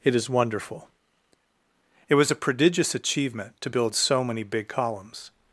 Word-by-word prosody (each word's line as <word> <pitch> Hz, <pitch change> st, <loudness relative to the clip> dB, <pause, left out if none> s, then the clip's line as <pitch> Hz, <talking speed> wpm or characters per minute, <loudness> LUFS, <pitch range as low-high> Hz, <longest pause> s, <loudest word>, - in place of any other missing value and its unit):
It 135 Hz, -3 st, +3 dB
is 115 Hz, 0 st, 0 dB
wonderful; 120 Hz, -5 st, -2 dB, 1.2 s
it 145 Hz, -, +6 dB
was 145 Hz, +1 st, +5 dB
a -, -, +2 dB
prodigious 165 Hz, +7 st, +2 dB
achievement 120 Hz, -6 st, -3 dB
to -, -, -5 dB
build 115 Hz, -3 st, -1 dB
so 130 Hz, +1 st, +3 dB
many 115 Hz, -3 st, -5 dB
big 110 Hz, 0 st, -5 dB
columns. 110 Hz, -2 st, -6 dB
120 Hz, 150 wpm, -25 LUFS, 110-140 Hz, 1.2 s, it